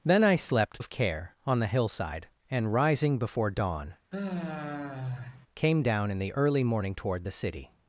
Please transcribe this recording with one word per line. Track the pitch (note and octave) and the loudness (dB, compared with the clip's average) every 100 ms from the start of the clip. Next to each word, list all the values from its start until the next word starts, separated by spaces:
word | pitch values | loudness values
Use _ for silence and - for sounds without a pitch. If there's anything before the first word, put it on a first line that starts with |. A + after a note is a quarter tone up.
Then | D3+ G3 | 4 6
I | G#3+ | 6
slept | F3+ - B2 G#2 - | 4 4 2 2 -2
of | - | -12
care, | - G#2+ D#2+ F2 _ - | -2 0 0 -8 _ -2
on | B2 | 0
the | A2 | 2
hillside, | B2+ A2+ - E2 D#2+ - _ _ | 0 0 -2 -6 -6 -12 _ _
and | B2+ A2 | -2 0
rising | A2+ D#3 D3 D3 C3 | 2 2 2 2 0
before | A2+ - G#2+ | 0 0 -2
dawn, | F#2+ G2 D#2 D2 - _ F#3+ G3 F3+ E3 D#3 D3 C#3+ C#3+ C3+ C3 B2+ - - _ | 0 -2 -2 -8 -14 _ -8 -6 -4 -6 -6 -8 -8 -8 -8 -6 -6 -10 -16 _
came | - D#3+ D#3+ | -2 2 4
down | A#2+ G#2+ G#2 | 2 2 0
in | F#2+ | -2
the | F#2+ | -2
early | C#3 D3 C#3 | 0 2 4
morning | B2 A2+ G2 | 2 0 -2
toward | F#2 G#2 F2+ | -4 -4 -4
the | F2+ | -4
city. | - G2 - - _ | -4 -4 -6 -14 _